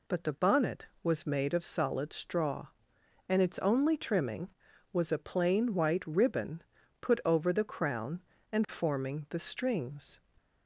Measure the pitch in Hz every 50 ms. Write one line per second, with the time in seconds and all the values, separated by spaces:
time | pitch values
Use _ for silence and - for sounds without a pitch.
0 | _ _ 190 165 - 156 143 _ 185 185 240 285 240 135 - - - - _ _
1 | - 170 165 - - 147 143 139 135 143 170 175 - - - - 147 135 143 127
2 | 147 147 - - - - - 175 160 147 135 - - - _ _ _ _ _ _
3 | _ _ _ _ _ - 190 190 185 180 - - - 196 226 262 285 311 330 294
4 | - - 214 180 143 117 107 98 175 - _ _ _ _ - - _ _ - 180
5 | 165 - 160 143 _ - - 185 175 175 185 214 240 247 196 180 160 151 165 190
6 | - 165 151 180 233 254 - 123 104 - 160 165 - _ _ _ _ _ _ _
7 | - - 240 - - 165 165 160 156 180 175 202 214 - - - 170 147 127 113
8 | 110 127 165 180 _ _ _ _ _ _ - 214 214 - - - 175 156 143 135
9 | 131 131 139 156 147 _ - 170 - - - - 247 254 240 175 123 123 143 143
10 | - - - - _ _ _ - _ _ _ _ _